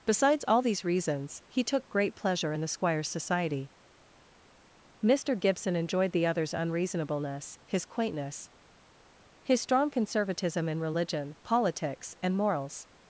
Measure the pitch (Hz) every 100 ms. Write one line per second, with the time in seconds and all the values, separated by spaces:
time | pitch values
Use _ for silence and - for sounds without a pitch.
0 | - 214 277 294 - 233 254 196 180 180
1 | 165 143 143 - - - 240 269 - 196
2 | 202 - 196 180 156 156 156 - 180 156
3 | 151 165 - 180 170 143 139 - - -
4 | - - - - - - - - - -
5 | 208 277 - 226 196 185 190 175 165 185
6 | 190 175 165 165 156 - 170 170 180 170
7 | 147 147 143 139 - - - 190 - -
8 | 226 156 139 - - - - - - -
9 | - - - - - 254 - 254 294 262
10 | 214 214 196 180 180 170 160 156 160 160
11 | 170 156 143 156 - 233 208 - 151 135
12 | - - 185 190 208 160 139 - - -